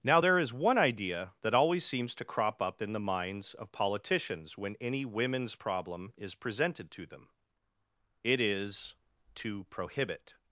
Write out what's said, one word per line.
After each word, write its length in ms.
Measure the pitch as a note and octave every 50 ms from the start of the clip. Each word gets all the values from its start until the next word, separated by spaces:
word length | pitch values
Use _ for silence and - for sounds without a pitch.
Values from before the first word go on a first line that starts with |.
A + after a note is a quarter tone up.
| -
Now 160 | C3 D3+
there 220 | E3 E3 F#3 F#3 F3+
is 140 | D#3+ A#2+ A#2
one 240 | C3 D#3+ A3 C4
idea 560 | A#3+ F3 C3 A#2 G#2 G2+ F2+ F2 E2+ F#2 F#2 _ _
that 120 | - A2 A2
always 300 | B2 D3 E3 F3 F3+ E3
seems 320 | - - B2 A#2+ A#2+ -
to 80 | - -
crop 380 | - - - A2 G#2+ G#2+ -
up 200 | F#2+ F#2 - _
in 120 | G#2+ G2+ A2
the 80 | G#2+
minds 520 | G#2 G2 F#2+ F#2 F2+ F#2 G2 G2+ G2 - -
of 200 | - A2+ - -
politicians 800 | - G#2 G2+ G2+ G#2 - - F#3+ E3+ - - F#2+ D#2+ D#2+ - -
when 220 | - G2+ G2+ G#2 -
any 240 | B2 A#2+ C3 C3+ C#3
women's 520 | A#2+ G2+ A2 A#2+ B2+ C3 B2+ B2+ A2+ -
problem 600 | _ - A2 F#2 F#2 E2+ F2+ F2 F2 F#2 G2+ _
is 200 | - G#2 F#2+ -
presented 560 | _ - A#2+ G#2 A2 D3+ F3 D#3+ - - -
to 160 | - - E2+
them: 220 | - D2+ C#2+ - _ _ _ _ _ _ _ _ _ _ _ _ _ _ _ _ _ _ _
it 180 | - A#2 C3 B2+
is, 540 | A#2 G#2 G2+ G2 G2+ G2+ G2 - - - - _ _ _ _ _ _ _ -
to 300 | - - A2+ G#2 G2+ F#2 _
prohibit. 640 | - - F2+ E2+ - C#3 C3+ F#2 D#2+ - _ - - _ _ _